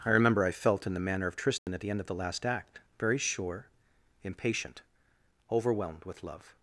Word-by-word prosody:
I 115 - 0
remember 110 -2 +7
I 90 - +3
felt 100 +2 +2
in 95 - -2
the - - -3
manner 95 0 -1
of 90 - -4
Tristan 105 -9 -1
at 90 - -9
the 105 -1 -4
end 105 - -1
of 95 - -6
the 95 - -4
last 90 +4 -4
act: 125 0 -3 0.2
very 115 +4 +3
sure, 90 -8 -2 0.6
impatient, - - -3 0.7
overwhelmed 110 -8 0
with - - -12
love. - - -13
100 Hz, 200 wpm, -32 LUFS, 90-115 Hz, 0.7 s, remember